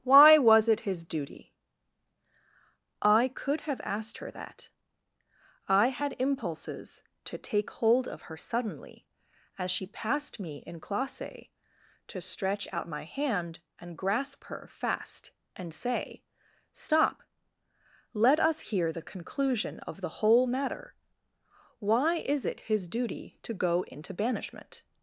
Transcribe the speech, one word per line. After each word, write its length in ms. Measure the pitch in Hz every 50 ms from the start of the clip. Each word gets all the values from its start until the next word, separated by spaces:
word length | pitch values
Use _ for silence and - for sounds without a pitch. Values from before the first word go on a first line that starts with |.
| _
"Why 360 | 247 262 277 294 311 311 302
was 280 | 262 226 220 220 220
it 140 | 226 220 214
his 220 | - 202 185 170 170
duty?" 500 | _ - 156 143 - - - - _ _ _ _ _ _ _ _ _ _ _ _ _ _ _ _ _ _ _ _ _ _ _ _ _ _ _ _ _ _ _ -
I 240 | 208 208 226 247
could 340 | 254 - - - 277 285 302
have 200 | - 311 269 214 -
asked 340 | - 202 220 220 - -
her 140 | - - -
that. 380 | - 92 - - - - - - _ _ _ _ _ _ _ _ _ _ _ _ _ _ _ _ _ _ _
I 220 | - 196 196 220 262
had 260 | 262 - 294 285 -
impulses 880 | - 254 277 277 269 240 175 156 - - - 139 - - - - - _ _ _ _ _
to 120 | - -
take 320 | - - - - 208 208 -
hold 380 | - - 233 220 233 262 240
of 160 | - - 160 -
her 140 | - 160
suddenly, 680 | - - - - 240 233 214 160 127 76 62 - - _ _ _ _ _ _ _ _ _ _ _ -
as 100 | 185 185
she 160 | - - 196
passed 540 | 180 - - - 214 254 294 - - - -
me 240 | 185 165 147 - -
in 140 | - 170 165
classe, 720 | - - 196 214 269 262 - - - - - - - _
to 720 | _ _ _ _ _ _ _ _ _ _ _ - - 185
stretch 460 | 170 - - - 196 190 202 202 - - -
out 160 | 175 - 170
my 140 | 160 147 151
hand 560 | 165 - 269 294 277 214 180 170 170 165 - _ _ _
and 200 | - 175 175 170
grasp 480 | 156 185 190 208 247 269 - - _ -
her 220 | - - - -
fast, 640 | - - - - 233 - - - - - - - - _ _ _ _ _
and 160 | - 180 170
say, 520 | 160 - - 240 247 185 - - - - _ _ _ _ _ _ _ _ _ _
"Stop. 500 | _ - - - 302 320 269 - - _ _ _ _ _ _ _ _ _ _ _ _ _ _ _ _ _ _ _ _
Let 260 | 208 220 247 294 311
us 320 | - 330 302 - - -
hear 200 | 220 185 170 165
the 140 | 156 170
conclusion 800 | - - - 185 170 - - - 277 269 254 208 - 151 151 -
of 200 | - - 156 190
the 180 | 180 160 - -
whole 240 | - 214 226 247 254
matter. 480 | 247 240 262 285 254 - - - - _ _ _ _ _ _ _ _ _ _ _ _ _ _ _ _ _ _
Why 380 | 208 202 220 247 277 330 349 330
is 260 | - - 285 277 233
it 240 | 180 - - - -
his 180 | 214 208 180
duty 540 | 170 - 233 254 208 170 - - - _ _
to 100 | - -
go 300 | 220 175 190 175 170 180 - -
into 240 | - - 160 -
banishment?" 720 | 175 170 208 247 233 - - - - - - _ - - _ _ _ _